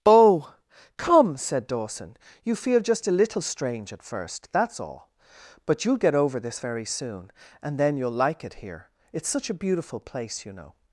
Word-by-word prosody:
"Oh! 210 -7 +8 0.4
come!" 300 - +6
said 130 -3 -3
Dawson, 115 -2 -7 0.3
"you 230 0 -1
feel 245 +2 +3
just 230 0 -1
a - - +2
little 210 +3 +2
strange 120 - -5
at - - -17
first, - - -9
that's - - 0
all; 65 -1 -13 0.5
but 155 +5 0
you'll 260 +3 +3
get 160 - +3
over 145 -3 +2
this 120 0 -8
very 115 -3 -6
soon, 100 - -7 0.3
and 145 -1 -6
then 145 0 +2
you'll 125 -2 -2
like 130 +6 -1
it - - -12
here. - - -15 0.2
It's - - -5
such 275 -4 -2
a - - -2
beautiful 185 -3 -4
place, 115 -4 -9
you 100 - -13
know." 85 -6 -19
145 Hz, 185 wpm, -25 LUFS, -, 0.5 s, Oh